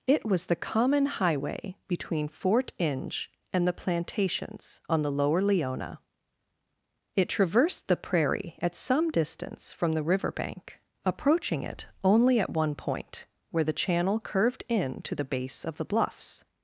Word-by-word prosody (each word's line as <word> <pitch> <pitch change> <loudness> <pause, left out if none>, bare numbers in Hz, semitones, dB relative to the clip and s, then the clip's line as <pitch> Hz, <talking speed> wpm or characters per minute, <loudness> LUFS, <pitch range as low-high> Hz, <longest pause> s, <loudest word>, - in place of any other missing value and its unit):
It 275 0 +4
was 185 -5 +2
the 170 - +2
common 265 - +2
highway 180 - -1
between 165 -4 -2
Fort 195 - 0
Inge 145 -6 -2 0.2
and 180 -1 +2
the 180 - +2
plantations 185 +4 -3
on 160 -2 +2
the 145 - 0
lower 145 +5 +2
Leona. 180 -10 0 1.2
It 185 -3 +3
traversed 225 - +3
the 180 - +4
prairie 170 +1 0
at 175 0 -1
some 310 - +2
distance 160 - -2
from 165 -2 0
the 155 -1 0
river 185 +4 +1
bank; - - -8 0.3
approaching 310 +4 +1
it - - -8 0.2
only 230 +5 +6
at 195 - 0
one 155 -2 0
point, - - -6 0.3
where 165 -1 +2
the 155 0 0
channel 185 +4 +1
curved 230 +7 0
in 185 - 0
to - - -4
the 145 - -2
base 130 +1 -3
of 165 -2 -5
the - - -4
bluffs. - - 0
180 Hz, 155 wpm, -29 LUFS, 155-215 Hz, 1.2 s, only